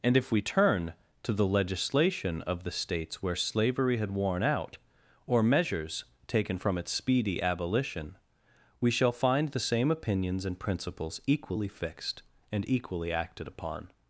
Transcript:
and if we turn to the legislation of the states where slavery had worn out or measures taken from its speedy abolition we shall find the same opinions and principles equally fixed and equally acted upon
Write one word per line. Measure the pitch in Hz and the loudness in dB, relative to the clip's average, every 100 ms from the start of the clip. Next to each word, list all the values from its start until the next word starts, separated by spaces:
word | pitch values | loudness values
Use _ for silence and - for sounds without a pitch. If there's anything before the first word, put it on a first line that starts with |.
and | 120 127 | 4 4
if | - | 4
we | 107 | 0
turn | - - 196 98 85 - _ _ | 2 2 4 2 -2 -8 _ _
to | - | -2
the | 104 98 | 2 4
legislation | 98 92 92 - 139 175 - 92 80 | 4 2 -2 0 2 2 0 -4 -2
of | 78 87 | -4 -4
the | 90 | -4
states | - - 85 80 - | -8 -4 -4 -4 -6
where | 95 87 | -4 -2
slavery | - 110 113 127 131 120 | -2 0 0 2 0 2
had | 104 | 0
worn | 98 98 90 | 0 0 2
out | 123 131 - - _ _ _ _ - | 0 0 -4 -12 _ _ _ _ 0
or | 120 | 2
measures | 110 143 170 87 80 - - _ - | 4 4 2 -2 -4 -10 -12 _ -2
taken | 113 - 92 | 0 0 0
from | 107 90 | 0 0
its | - | -4
speedy | - - 127 104 87 | -4 2 2 2 0
abolition | 90 87 87 110 135 85 78 92 _ _ _ _ _ _ | 0 0 0 0 0 -6 -10 -14 _ _ _ _ _ _
we | 120 | 0
shall | - 123 | 4 2
find | - 127 135 156 | 4 2 4 0
the | 131 | -2
same | - 117 135 | 0 2 2
opinions | 160 - 98 92 92 92 | 2 0 0 0 -2 -4
and | 90 | -4
principles | - 90 - - 80 - - | -2 -2 -4 -6 -8 -4 0
equally | 151 - 110 101 | -2 0 -4 -4
fixed | - 82 - - - _ _ _ | -4 -8 -6 -10 -12 _ _ _
and | 107 101 | -4 0
equally | 127 - 87 85 | -2 -2 -4 -2
acted | 82 85 - 78 | -2 -4 -8 -12
upon | - 82 78 82 _ | -8 -8 -8 -10 _